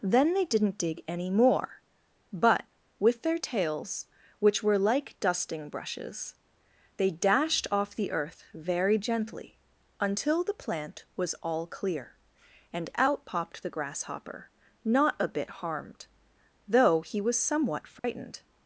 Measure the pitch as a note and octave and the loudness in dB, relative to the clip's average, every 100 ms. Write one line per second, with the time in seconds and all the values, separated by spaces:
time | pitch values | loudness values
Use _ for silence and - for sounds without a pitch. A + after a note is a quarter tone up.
0 | G3 A#3+ D4+ F#4+ F4+ A3 G#3 F#3 E3+ D#3+ | 4 4 4 2 2 2 2 0 -4 -4
1 | - F3 F3+ G3 B3+ F3 - - _ _ | -6 -6 0 4 4 4 -2 -12 _ _
2 | _ _ _ F3 A#3 F#3+ - _ _ _ | _ _ _ 2 4 2 -2 _ _ _
3 | G#3+ A#3+ D#4+ E4 - A#3 D#3+ D3+ G3 - | 2 2 -2 -2 -2 -2 0 -2 -6 -10
4 | - _ _ _ G#3 G#3 G#3 G3+ G3+ C4 | -12 _ _ _ 2 4 2 4 4 2
5 | C#4 - F#3+ F3 - D#3+ D3 - - - | -2 -2 0 0 -4 -8 -8 -8 -8 -8
6 | - - - - _ _ _ _ _ - | -10 -10 -14 -16 _ _ _ _ _ 0
7 | F#3+ E3+ G3 A3+ D#4+ - - G3+ G3+ - | 0 2 4 4 2 -2 0 -2 -2 -4
8 | G#3 E3 D3+ - - D#3+ E3 F3 F#3+ G#3+ | -2 -2 -4 -8 -18 -10 -4 0 2 2
9 | G#3+ A3+ G#3+ - - _ _ _ _ _ | 0 -4 -4 -8 -14 _ _ _ _ _
10 | G3+ G3+ D4 D#4+ F4+ - - E3 D3+ - | -2 0 0 0 0 -4 -4 -4 -6 -12
11 | - - F3+ - E3+ D#3+ E3+ - G3 D#3 | -12 -4 -4 -4 -4 -4 -4 -4 -4 -4
12 | A#2+ _ _ _ - - _ F3 E3 - | -8 _ _ _ -20 -20 _ -6 -4 0
13 | C4+ C#4+ - E3+ E3+ - F3 E3 C#3+ D3 | 0 0 -4 -4 -4 -8 -8 -6 -6 -8
14 | - D3+ - - - _ _ _ A3 B3 | -10 -10 -10 -16 -16 _ _ _ 2 4
15 | D4+ - E3+ D#3 - - E3+ D3+ - - | 2 2 -2 -2 -6 -6 -6 -6 -8 -18
16 | - _ _ _ _ _ - A#3+ A#3+ D#3+ | -20 _ _ _ _ _ 2 6 6 4
17 | D#3+ G#3 G#3 A#3 - D4+ A#3+ C#3+ - - | 0 -2 0 0 0 0 0 -2 -6 -8
18 | D#3+ - - - _ _ | -6 -6 -12 -16 _ _